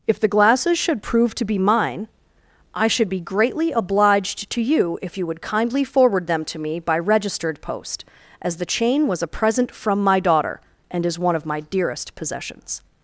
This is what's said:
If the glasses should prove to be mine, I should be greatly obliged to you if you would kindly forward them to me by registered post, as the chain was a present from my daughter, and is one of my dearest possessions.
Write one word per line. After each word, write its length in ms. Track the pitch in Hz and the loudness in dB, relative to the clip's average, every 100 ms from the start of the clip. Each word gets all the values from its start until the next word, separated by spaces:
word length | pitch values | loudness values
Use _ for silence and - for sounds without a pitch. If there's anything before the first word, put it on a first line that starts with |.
| - | -2
If 120 | - | 0
the 80 | 208 | 2
glasses 520 | 208 208 247 330 339 | 4 4 4 2 0
should 240 | - 247 | 0 -2
prove 320 | - 233 233 | 0 2 2
to 100 | - | 0
be 140 | 202 202 | -2 2
mine, 480 | 190 226 151 127 220 _ _ _ _ _ _ | 2 2 0 -4 -10 _ _ _ _ _ _
I 140 | - 220 | -2 -2
should 220 | - 208 | 0 0
be 100 | 185 | -2
greatly 520 | 170 190 240 - 330 | -6 -2 -2 0 -2
obliged 800 | 240 185 196 208 202 196 - - | -2 0 2 4 4 0 -10 -8
to 120 | - | -4
you 360 | 233 311 175 170 | 0 2 0 -2
if 160 | 180 190 | -8 -6
you 100 | 170 | -6
would 140 | 165 | -6
kindly 420 | - 214 233 269 | -4 -2 0 -2
forward 440 | 269 277 254 196 170 | 0 4 4 4 0
them 160 | 160 | -2
to 140 | 156 160 | -2 -6
me 200 | 156 170 | -6 -4
by 180 | 170 160 | -2 0
registered 640 | 175 214 196 - 165 147 | 2 2 0 -4 -4 -6
post, 420 | - 117 - - - - - - | -8 -8 -8 -14 -14 -20 -20 -8
as 160 | 180 165 | -6 -6
the 80 | |
chain 420 | 175 - 233 277 294 | -6 0 2 2 2
was 160 | 175 | 0
a 40 | 170 | -4
present 440 | - 220 226 247 | 0 0 2 -2
from 320 | - 220 202 | -2 -2 2
my 160 | 196 190 | 4 4
daughter, 440 | 180 160 - - _ _ _ | 4 2 0 -8 _ _ _
and 140 | 175 | -2
is 140 | 170 170 | -2 0
one 180 | 175 165 | 0 0
of 100 | 156 | -2
my 140 | 151 | -6
dearest 540 | 151 190 165 120 - | -2 -2 -2 -4 -12
possessions. 680 | - 151 - - - - - _ _ | -10 -8 -8 -10 -14 -12 -14 _ _